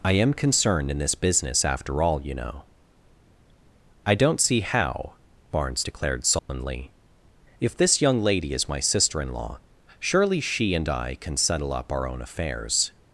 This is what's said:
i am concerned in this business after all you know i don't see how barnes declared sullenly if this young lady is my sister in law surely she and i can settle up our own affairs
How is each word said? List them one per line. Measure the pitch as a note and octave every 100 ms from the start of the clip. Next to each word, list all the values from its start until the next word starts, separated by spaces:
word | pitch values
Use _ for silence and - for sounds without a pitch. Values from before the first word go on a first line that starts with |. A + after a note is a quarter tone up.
i | F#2+
am | F#2+ A#2+
concerned | C#3+ C#3+ C3 A2+ E2+ C#2
in | C#2+
this | D2
business | - F#2 F2+ C2+ -
after | D2+ B1+ - C#2
all | E2+ D2+
you | C#2
know | C2 A#1+ C2+ - _ _ _ _ _ _ _ _ _ - _ _ -
i | G#2
don't | G#2 C#3 -
see | - B2
how | F#2+ B2 D#2 - - - _ - _
barnes | D#2 C2+ B1+
declared | - - D2 B1+ -
sullenly | - - C2+ C2 B1+ C2+ _ _ _ - _ - -
if | A#2+ -
this | F3 -
young | C#3+ B2
lady | G#2 F#2+ D2
is | C2 -
my | C#2+
sister | - G#2 - D#2+
in | C2
law | A#1+ A1 - _ _ _ -
surely | - F3+ G3+ F#3
she | - - G#2+
and | E2+ D#2
i | B1+ B1 C2
can | - C#2
settle | - D#2+ C#2+
up | B1+ A#1+
our | C#2 C2
own | B1+
affairs | A#1 - D#2+ A#1 A1 - - - _